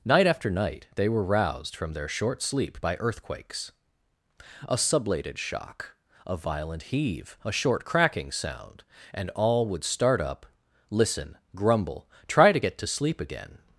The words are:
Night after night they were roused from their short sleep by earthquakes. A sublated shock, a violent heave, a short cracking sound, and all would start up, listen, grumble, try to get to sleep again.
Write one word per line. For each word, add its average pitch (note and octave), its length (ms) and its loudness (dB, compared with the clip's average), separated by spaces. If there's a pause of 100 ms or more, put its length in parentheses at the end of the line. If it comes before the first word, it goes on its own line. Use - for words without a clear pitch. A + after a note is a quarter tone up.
Night D#3+ 220 6
after E3 240 2
night F#2 460 0
they G2+ 120 2
were A2 160 2
roused F#2 520 0
from D#2+ 180 -6
their D2 140 -6
short A2+ 340 -4
sleep - 400 -2
by F2 180 0
earthquakes. - 760 -6 (920)
A B2+ 120 0
sublated G2+ 640 0
shock, - 600 -10 (280)
a F#2 120 -4
violent D#2+ 460 -6
heave, B2+ 640 -4
a G#2+ 60 -4
short - 340 0
cracking C#3+ 440 0
sound, - 540 -10 (300)
and F#2+ 160 -6
all A#2 360 2
would F#2 180 -4
start B2+ 360 2
up, C#2 240 -4 (460)
listen, G#2 480 2 (160)
grumble, G2+ 540 0 (200)
try D3 240 8
to C#3+ 80 0
get F#2+ 200 -2
to G#2+ 80 -6
sleep - 340 -4
again. C2 380 -10 (200)